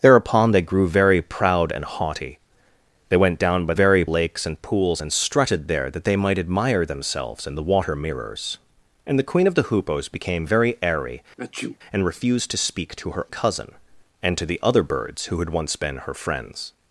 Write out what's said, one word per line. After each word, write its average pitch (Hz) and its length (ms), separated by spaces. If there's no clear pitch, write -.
Thereupon 117 500
they 95 120
grew 95 260
very 95 320
proud 87 500
and - 140
haughty. 76 540
They 92 80
went 90 220
down 90 260
by 80 80
very 95 340
lakes 82 400
and 78 140
pools 90 420
and 78 120
strutted 101 540
there 71 240
that 87 140
they 101 120
might 98 220
admire 95 460
themselves 69 640
in 71 80
the 78 80
water 90 340
mirrors. 64 640
And 139 120
the 135 100
Queen 180 180
of 190 80
the 156 80
Hoopoes 80 460
became 85 380
very 117 360
airy, 71 400
and 98 120
refused 123 460
to 107 60
speak - 400
to - 140
her 90 160
cousin - 460
and 90 140
to - 80
the 82 160
other 117 220
birds 69 440
who 85 120
had 82 100
once 80 260
been 71 240
her 80 140
friends. - 600